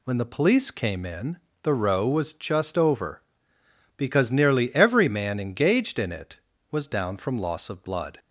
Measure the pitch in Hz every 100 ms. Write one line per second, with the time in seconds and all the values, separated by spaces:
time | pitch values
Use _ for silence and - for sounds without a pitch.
0 | - 123 120 - 147 131 - - 113 95
1 | 90 85 123 175 _ _ 156 135 104 95
2 | 110 151 151 - - 156 156 175 160 127
3 | 90 - _ _ _ _ _ _ _ -
4 | 131 143 117 135 147 131 123 143 220 240
5 | 160 104 101 101 98 92 156 247 220 -
6 | 95 80 76 - _ _ _ 151 143 107
7 | 90 98 - 123 90 82 - 92 90 92
8 | 73 - _